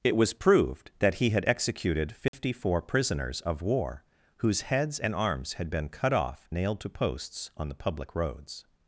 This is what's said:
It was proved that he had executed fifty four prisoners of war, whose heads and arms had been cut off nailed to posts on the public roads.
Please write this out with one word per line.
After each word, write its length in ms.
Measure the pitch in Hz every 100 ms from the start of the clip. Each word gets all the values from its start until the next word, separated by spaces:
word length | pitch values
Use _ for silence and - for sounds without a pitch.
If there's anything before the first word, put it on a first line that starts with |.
It 120 | 127
was 180 | 110 110
proved 560 | - 190 190 71 64 - _
that 180 | 101
he 140 | - 120
had 160 | 104
executed 680 | 92 120 - - 92 78 78
fifty 360 | - 127 - 131
four 300 | - 98 85
prisoners 600 | - 131 131 73 64 -
of 200 | - 76
war, 420 | 92 131 69 64 _ _ _ _
whose 240 | 113 98
heads 380 | - 131 151 147
and 140 | 110
arms 400 | 101 107 69 67
had 160 | - 82
been 200 | 80 76
cut 220 | - 131
off 380 | 127 65 - _
nailed 260 | 87 95 107
to 80 | 104
posts 640 | - 110 64 - - - -
on 100 | 78
the 80 | 67
public 400 | 101 76 - 85
roads. 480 | 80 65 71 - _ _